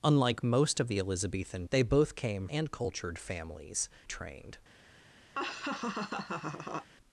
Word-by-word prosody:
Unlike 135 -7 +6
most 125 +6 +5
of 145 - +3
the 100 -4 +1
Elizabethan 95 -1 -2
they 130 - +7
both 140 +5 +5
came 100 -7 -3
and 155 -1 0
cultured 90 -8 -4
families 85 -3 -3 0.2
trained. - - -10
120 Hz, 100 wpm, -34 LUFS, 95-140 Hz, 0.2 s, they